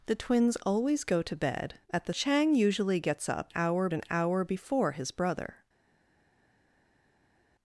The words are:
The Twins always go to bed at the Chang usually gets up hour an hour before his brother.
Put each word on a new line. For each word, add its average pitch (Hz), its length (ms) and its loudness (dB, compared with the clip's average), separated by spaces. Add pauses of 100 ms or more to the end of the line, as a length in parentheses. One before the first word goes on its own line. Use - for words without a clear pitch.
The 220 80 0
Twins 240 500 2
always 254 380 2
go 175 180 0
to 165 140 -6
bed - 400 -4 (160)
at - 140 -4
the 175 80 -4
Chang 294 420 2
usually 202 460 2
gets 151 300 -2
up - 240 -4
hour 175 400 0
an - 160 -2
hour 175 340 0
before 190 500 -2
his 139 180 -8
brother. - 520 -4 (2000)